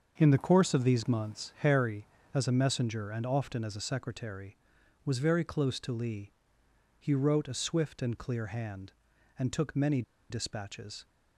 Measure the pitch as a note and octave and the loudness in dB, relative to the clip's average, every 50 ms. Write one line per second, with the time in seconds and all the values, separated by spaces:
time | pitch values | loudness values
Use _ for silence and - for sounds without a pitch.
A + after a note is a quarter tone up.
0 | _ _ _ - D#3+ D3 C3+ B2+ - - F3 F#3 F#3 - - C#3 A#2+ B2+ B2+ A#2 | _ _ _ 6 6 8 8 6 6 6 6 6 6 6 2 2 4 4 4 4
1 | A2 - A#2+ A2 G#2+ G#2+ G#2 - - - - - - D3 C#3+ C3+ B2 A2+ G#2 G#2 | 2 0 0 0 -2 -6 -8 -12 -14 -14 -8 0 2 4 4 4 2 0 -4 -8
2 | G2+ _ _ _ _ _ - C#3+ A#2+ B2+ B2 B2+ C3+ C#3 - - B2 A2+ G#2+ A2+ | -12 _ _ _ _ _ -4 -2 0 2 2 4 4 2 2 0 -2 -2 -2 -6
3 | G#2 G2+ G#2+ A2+ A#2 B2+ C3 C#3+ B2+ - - B2 A2+ A2 G2+ A2 - - C#3 B2 | -6 -6 -6 -6 -4 0 0 -2 -2 -2 -6 -6 -6 -6 -8 -8 -6 -4 -6 -4
4 | - A#2 G#2+ - A#2+ A2 G2 F#2+ G2 F#2+ - _ _ _ _ _ _ _ _ _ | -6 -8 -10 -8 -10 -10 -10 -10 -12 -14 -18 _ _ _ _ _ _ _ _ _
5 | _ D3 C3+ A#2+ C#3+ D#3+ E3 F3 D#3 - - D3+ C#3 C3 - - - - B2 A2+ | _ -4 -2 0 2 2 2 2 0 -2 -2 0 0 0 -2 -4 -6 -6 -4 -4
6 | A#2+ A#2 A2 G2+ G2 - _ _ _ _ _ _ _ _ _ _ _ _ _ _ | -4 -4 -4 -6 -10 -14 _ _ _ _ _ _ _ _ _ _ _ _ _ _
7 | - D3 C#3+ C3+ C3+ D3 D3 D3+ D3 - A#2+ - - - - E3 D#3 - - - | -2 0 0 2 4 4 2 2 0 -2 -6 -6 -4 -2 0 0 0 -2 -4 -4
8 | C3 A#2+ A#2 - - - B2 A#2 A2 G2+ G#2+ A#2 A2+ G#2+ G2 G2 F#2+ F#2+ _ _ | -4 -4 -4 -4 -6 -6 -4 -4 -4 -6 -6 -6 -6 -6 -8 -10 -12 -14 _ _
9 | _ _ _ _ _ _ _ - C3 B2 - - D#3 - - C#3 C#3+ D3 D3 B2+ | _ _ _ _ _ _ _ -4 -4 -2 0 0 -2 0 0 0 2 2 2 0
10 | A2 _ _ _ _ _ - A2+ - - - A2 G2 G2+ - - G#2+ G#2 - - | -2 _ _ _ _ _ -6 -6 -6 -6 -8 -10 -10 -10 -12 -14 -14 -14 -14 -16
11 | - _ _ _ _ _ _ | -18 _ _ _ _ _ _